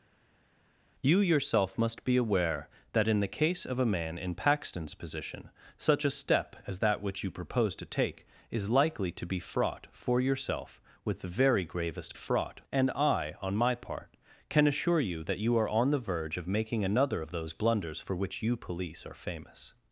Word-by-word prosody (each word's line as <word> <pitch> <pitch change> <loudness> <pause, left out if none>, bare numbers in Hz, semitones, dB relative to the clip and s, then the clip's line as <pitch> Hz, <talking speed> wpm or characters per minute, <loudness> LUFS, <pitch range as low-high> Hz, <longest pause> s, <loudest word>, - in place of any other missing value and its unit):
You 165 +9 +6
yourself 140 - +3
must 115 0 0
be 125 -1 +3
aware 95 -9 +1 0.2
that 110 -1 +3
in 105 -2 +4
the 100 -1 -1
case 165 +4 +1
of 130 -1 -3
a 130 - +3
man 85 -5 -1
in 90 -1 -4
Paxton's 95 - 0
position, - - -7 0.3
such 150 -1 +3
a 145 - +4
step 140 0 +2
as 95 -2 -5
that 105 -1 +2
which 100 -1 -3
you 95 - -2
propose 105 +3 -1
to - - -8
take - - -2 0.2
is 110 -1 -2
likely 135 - +3
to 85 - -8
be 95 +1 -2
fraught, - - -2
for 125 0 0
yourself, 135 +1 -1 0.2
with - - -3
the 95 - -5
very 115 +1 +4
gravest 85 -1 -4
fraught. - - -2
And 130 -1 +3
I, 110 - +1
on 95 +1 -2
my 120 +2 +3
part, 125 - -10 0.3
can 150 0 +6
assure 165 +3 +3
you 85 - -2
that 95 +1 -2
you 115 +3 +2
are 110 - +2
on 120 +6 +3
the 145 - +3
verge 85 -8 -3
of 90 0 -6
making 110 +2 0
another 110 - +2
of 80 -1 -8
those 80 -2 -5
blunders 100 -6 0
for 95 - -4
which 95 +1 -4
you 115 +2 +1
police 90 -6 -7
are - - -11
famous. - - -8
110 Hz, 190 wpm, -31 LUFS, 90-130 Hz, 0.3 s, You